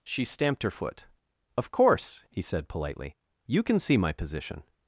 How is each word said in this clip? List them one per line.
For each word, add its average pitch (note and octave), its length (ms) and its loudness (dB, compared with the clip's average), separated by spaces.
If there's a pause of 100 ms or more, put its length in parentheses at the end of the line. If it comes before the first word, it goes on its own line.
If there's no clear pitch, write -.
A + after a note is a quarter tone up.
She - 220 -4
stamped C#3+ 380 -2
her G2+ 80 0
foot. - 360 -6 (520)
"Of - 140 -4
course," - 580 4
he - 120 -6
said - 280 -4
politely, D2 460 -6 (300)
"you E3+ 180 0
can A3+ 160 2
see C#3+ 180 4
my E2+ 160 2
position. D2+ 500 -8 (240)